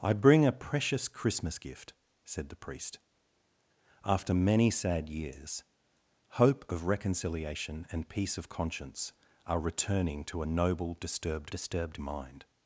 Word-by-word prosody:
"I 110 +2 +4
bring 140 +8 +9
a 130 - +7
precious 135 +1 -1
Christmas - - -2
gift," 65 -2 -14 0.3
said - - -7
the - - -14
priest. - - -9 1.0
"After 95 -1 +1
many 105 +6 +6
sad 85 -7 0
years, 75 -3 -7 0.7
hope 130 +3 +5
of 85 -1 -4
reconciliation 85 -5 -2
and 80 -1 -5
peace 100 -2 -2
of - - -9
conscience 80 -5 -5 0.3
are 85 0 +1
returning 85 -1 0
to 85 -1 -5
a - - -3
noble, 85 +1 0
disturbed 80 -4 -4
disturbed 85 -4 -5
mind. 70 -2 -8
85 Hz, 135 wpm, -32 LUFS, 80-100 Hz, 1.0 s, bring